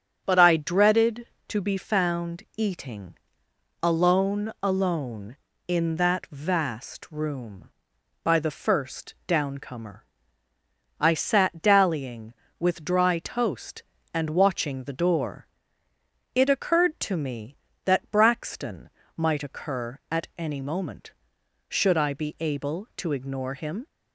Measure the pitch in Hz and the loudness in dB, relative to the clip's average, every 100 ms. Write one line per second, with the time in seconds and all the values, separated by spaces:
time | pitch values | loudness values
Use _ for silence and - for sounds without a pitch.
0 | _ _ - 180 175 160 151 180 208 214 | _ _ 2 8 8 6 2 4 6 6
1 | 226 226 233 _ - 208 190 196 - 202 | 2 0 -16 _ -4 -2 0 -4 0 0
2 | 175 175 170 170 - - 214 180 139 104 | 2 0 -4 -6 -12 -4 -4 -4 -8 -10
3 | 90 - _ _ _ _ _ _ 170 165 | -12 -16 _ _ _ _ _ _ 0 2
4 | 175 185 196 202 208 - 202 190 190 165 | 4 4 0 -2 -4 -4 -2 0 0 0
5 | 131 110 101 127 _ _ - 175 170 160 | -4 -8 -10 -14 _ _ -4 -2 0 0
6 | 180 180 - 139 156 180 143 113 - - | 0 0 -6 -8 -2 -2 -2 -6 -12 -18
7 | - 151 151 139 117 98 80 _ _ _ | -12 -6 -4 -4 -10 -14 -18 _ _ _
8 | _ _ - 165 151 - - 175 127 - | _ _ 0 2 0 -2 0 0 0 -12
9 | - - - 165 143 139 - 120 107 101 | -16 -18 0 0 0 -6 -10 -10 -10 -14
10 | _ _ _ _ _ _ _ _ _ _ | _ _ _ _ _ _ _ _ _ _
11 | 160 165 - 214 185 160 214 202 185 156 | 2 2 2 2 2 0 4 6 6 2
12 | 131 117 113 - _ _ 175 170 156 180 | -4 -10 -12 -16 _ _ -2 0 -2 2
13 | 180 170 - - 233 127 - - _ _ | 2 0 -4 -2 -2 -2 -10 -16 _ _
14 | _ 165 156 160 196 - 147 131 127 131 | _ -4 -2 4 2 2 -6 -6 -8 -2
15 | 175 165 113 - - _ _ _ _ _ | 0 2 -2 -6 -18 _ _ _ _ _
16 | _ _ _ 254 262 277 - 339 349 - | _ _ _ 2 2 2 2 2 2 0
17 | - 180 139 117 107 _ _ _ - 185 | -4 -2 -2 -6 -10 _ _ _ 0 0
18 | _ 208 220 233 - - 123 92 62 _ | _ 4 4 2 -8 -8 -8 -8 -16 _
19 | _ - 160 151 143 - - 131 120 135 | _ -2 -2 0 -6 -10 -6 -6 -6 -10
20 | _ 165 - - 165 143 135 175 165 92 | _ -6 -6 -8 -6 -4 -4 -4 -6 -10
21 | - _ _ _ _ _ _ - 196 175 | -16 _ _ _ _ _ _ 0 2 2
22 | 147 143 151 - 160 143 143 165 220 - | 0 -2 -6 -4 -4 -2 -4 -6 -8 -8
23 | 170 139 135 135 131 127 156 185 285 _ | -4 -2 -4 -4 -4 -6 -6 -6 -10 _
24 | _ | _